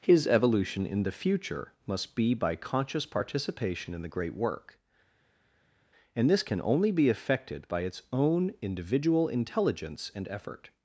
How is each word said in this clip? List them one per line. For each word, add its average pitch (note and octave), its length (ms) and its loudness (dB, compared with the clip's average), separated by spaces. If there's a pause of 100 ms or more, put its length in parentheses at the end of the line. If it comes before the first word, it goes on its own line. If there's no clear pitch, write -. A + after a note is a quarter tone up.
His E3+ 240 8
evolution G#2+ 600 4
in G2+ 160 0
the F#2+ 80 0
future F#3 600 -4 (120)
must - 300 -6
be A#2 180 2
by E2+ 220 0
conscious C#3 500 -4
participation - 880 -4
in E2+ 80 -6
the E2 60 -8
great E2+ 260 -4
work, - 460 -6 (1400)
and A#2+ 120 4
this G3 140 4
can F#2+ 200 -2
only F3 280 2
be D#3 180 4
effected G#2+ 600 -2
by F2 140 -2
its F#2 280 -6
own E3 500 0
individual B2+ 680 0
intelligence A2 880 -2
and G2 100 -6
effort. - 440 -12 (140)